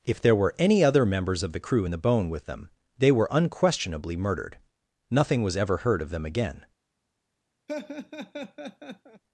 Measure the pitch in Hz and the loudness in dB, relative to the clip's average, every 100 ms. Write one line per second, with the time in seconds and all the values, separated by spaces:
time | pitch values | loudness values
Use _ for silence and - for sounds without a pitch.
0 | - 110 120 107 95 - 180 214 143 139 | -4 2 4 4 2 2 2 6 6 6
1 | 110 95 92 90 92 85 - 123 90 85 | 4 2 0 -2 -4 -6 -2 0 0 0
2 | 120 120 87 80 - 60 - _ _ - | 2 2 0 -6 -8 -12 -14 _ _ 0
3 | 131 123 - 143 170 - 185 - - 78 | 4 4 2 2 0 2 0 0 -6 -6
4 | 85 85 101 85 - - _ _ _ _ | -6 -2 -2 -2 -6 -16 _ _ _ _
5 | _ 123 151 131 101 90 101 90 123 92 | _ 0 2 0 0 -2 0 0 0 0
6 | 76 82 78 90 101 - - _ _ _ | -2 -6 -4 -4 -4 -8 -20 _ _ _
7 | _ _ _ _ _ _ - 294 294 294 | _ _ _ _ _ _ -12 -12 -10 -16
8 | - 302 - 294 269 - 285 _ 285 - | -14 -16 -14 -14 -14 -14 -18 _ -20 -20
9 | 269 220 _ | -20 -20 _